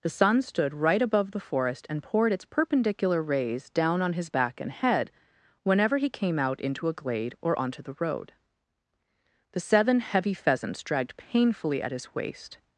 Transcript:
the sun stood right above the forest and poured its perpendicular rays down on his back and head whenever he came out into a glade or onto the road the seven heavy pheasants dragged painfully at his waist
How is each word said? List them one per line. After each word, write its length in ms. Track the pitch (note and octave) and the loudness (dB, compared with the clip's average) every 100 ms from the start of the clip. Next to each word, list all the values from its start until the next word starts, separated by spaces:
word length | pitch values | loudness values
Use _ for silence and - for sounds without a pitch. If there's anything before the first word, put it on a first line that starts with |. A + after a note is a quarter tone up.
the 80 | - | -4
sun 320 | - G3 A#3+ | 4 4 4
stood 320 | B3+ - C#3+ | 0 -2 -2
right 280 | D3 D#3 G3+ | 2 2 2
above 300 | A#3+ G#3+ G3 | 2 0 0
the 140 | G3 | -8
forest 400 | - C3+ B2+ B2 - | -4 0 0 -4 -6
and 140 | D#3 | -8
poured 300 | - G#3+ A3+ | -2 0 2
its 120 | F#3+ | -2
perpendicular 760 | - - D#4+ C#4 A3 G3+ F#3+ E3+ | -2 -2 2 2 0 0 0 0
rays 480 | D#3 C#3 A#2+ A#2+ - | 0 -2 0 -4 -4
down 320 | - D#3+ F3 | 0 2 2
on 120 | F3+ | 0
his 160 | E3+ E3+ | -2 -2
back 340 | C3+ B2 - | 0 -2 -2
and 100 | C#3 | -10
head 400 | - B3+ E3+ A2+ _ _ _ _ _ | -2 0 2 -2 _ _ _ _ _
whenever 340 | F#3+ F#3+ G#3+ C#4 | 0 2 2 0
he 120 | C4+ | -2
came 300 | - F#3+ D#3 | -2 -2 0
out 220 | C3 C3 | -2 -2
into 260 | C3+ C#3 E3 | -4 -4 -4
a 60 | |
glade 420 | D#3 C#3 A2+ A#2 - | -4 -4 -2 -4 -4
or 180 | E3 - | -4 -2
onto 240 | B2+ B2+ | -2 -6
the 140 | C3+ C3+ | -12 -6
road 340 | E3 A#1 - _ _ _ _ _ _ _ _ _ _ _ _ | -4 -4 -8 _ _ _ _ _ _ _ _ _ _ _ _
the 80 | F#3 | -10
seven 400 | - G#3+ G#3+ B3 | 2 4 6 2
heavy 340 | - F#3+ G3+ | 2 0 0
pheasants 500 | F#3+ - C3 A2+ - | 0 0 0 -2 -8
dragged 340 | - C#3+ C3 - | -4 -2 -2 -8
painfully 680 | - A#3+ A#3+ G#3+ D#3 C#3 | -2 2 2 2 -2 -2
at 80 | - | -4
his 240 | B2+ - | -6 -8
waist 440 | - - - - - _ | -8 -8 -8 -18 -20 _